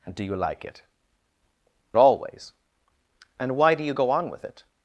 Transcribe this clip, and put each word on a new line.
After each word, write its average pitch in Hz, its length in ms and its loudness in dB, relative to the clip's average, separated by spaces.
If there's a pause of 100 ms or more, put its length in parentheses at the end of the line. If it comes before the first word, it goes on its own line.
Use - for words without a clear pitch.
"And 92 100 -14
do 107 80 -8
you 98 120 -6
like 85 300 -4
it?" - 160 -16 (1160)
"Always." - 560 2 (880)
"And 131 180 -4
why 160 180 4
do 151 80 -8
you 147 100 -4
go 131 200 0
on 160 200 -2
with - 140 -14
it?" - 180 -16 (220)